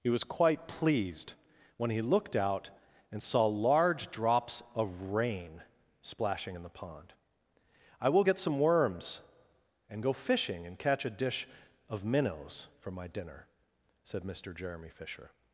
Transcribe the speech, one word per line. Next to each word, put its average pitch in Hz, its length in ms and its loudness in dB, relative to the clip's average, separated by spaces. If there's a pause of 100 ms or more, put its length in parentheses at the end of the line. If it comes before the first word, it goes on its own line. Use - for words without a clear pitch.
He 123 60 2
was 120 140 2
quite - 440 2
pleased 107 640 0 (440)
when 117 140 0
he 113 100 0
looked 147 340 0
out 98 340 0 (420)
and 107 100 -8
saw 117 240 4
large 127 680 2
drops 113 520 0 (100)
of 95 380 -4
rain, 101 500 -2 (400)
splashing 98 560 -4
in 85 80 -10
the 85 60 -12
pond 80 440 -14 (880)
"I 120 80 0
will 175 160 6
get 190 180 4
some 151 200 0
worms 143 600 4 (680)
and 110 160 -8
go 131 100 2
fishing 98 540 -2
and 90 120 -12
catch 139 260 2
a 127 60 -2
dish 123 360 -4 (420)
of 104 160 -6
minnows 104 640 -2 (140)
for - 100 -10
my 90 160 -8
dinner," 80 400 -10 (560)
said 92 220 -8
Mister 92 280 -8
Jeremy 85 360 -8
Fisher. - 460 -14 (180)